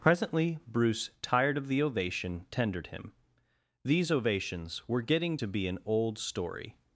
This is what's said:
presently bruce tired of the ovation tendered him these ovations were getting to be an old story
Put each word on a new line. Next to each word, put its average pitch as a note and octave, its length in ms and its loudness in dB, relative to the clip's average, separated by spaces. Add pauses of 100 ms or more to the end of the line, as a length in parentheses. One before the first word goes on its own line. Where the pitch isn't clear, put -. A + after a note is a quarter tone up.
presently E3 640 2
bruce A2+ 440 2 (120)
tired C#3 360 2
of C#3 100 -6
the C3+ 160 2
ovation F2+ 680 -2
tendered G2 360 -2
him - 240 -12 (720)
these E3 280 2
ovations G2 760 0
were A#2+ 140 0
getting D#3+ 360 0
to A#2 100 -4
be G2 200 -2
an F2+ 200 -2
old A2 320 0
story - 580 -6 (180)